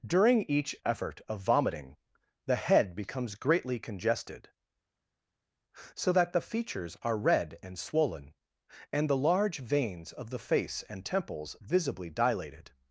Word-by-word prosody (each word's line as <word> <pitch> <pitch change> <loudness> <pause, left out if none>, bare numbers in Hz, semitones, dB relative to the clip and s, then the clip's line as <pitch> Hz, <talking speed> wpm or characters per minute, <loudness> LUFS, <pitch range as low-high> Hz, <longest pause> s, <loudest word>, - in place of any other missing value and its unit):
During 210 +3 +5
each 145 0 +1
effort - - -3
of 110 -2 -5
vomiting 70 -6 +1 0.5
"the - - +4
head 90 -3 +4
becomes 110 +1 -5
greatly 130 - +1
congested, 110 +1 -3 1.5
so 180 - +1
that 175 -1 +4
the 175 - +3
features 195 - -5
are 115 -2 0
red 85 -6 +2
and 95 0 -12
swollen, 90 - -1 0.6
and 150 +1 +1
the 140 - +4
large 175 +5 +2
veins 115 - -2
of 120 -3 -10
the 125 0 -5
face - - -1
and 95 0 -11
temples 100 - -3
visibly 140 - -1
dilated." 75 - -1
125 Hz, 135 wpm, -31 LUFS, -, 1.5 s, During